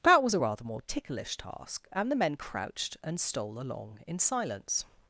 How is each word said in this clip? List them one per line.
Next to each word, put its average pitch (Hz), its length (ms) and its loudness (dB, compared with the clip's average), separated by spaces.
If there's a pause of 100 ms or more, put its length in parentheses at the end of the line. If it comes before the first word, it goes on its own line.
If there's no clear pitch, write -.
That 330 200 10
was 226 120 4
a 180 60 4
rather 113 260 2
more 113 240 -6
ticklish - 500 -4
task, - 540 -12
and 208 200 0
the 294 40 4
men 165 200 4
crouched - 680 -6
and 170 160 -2
stole 107 400 -4
along 110 460 -8
in 175 140 -6
silence. 202 640 -2 (240)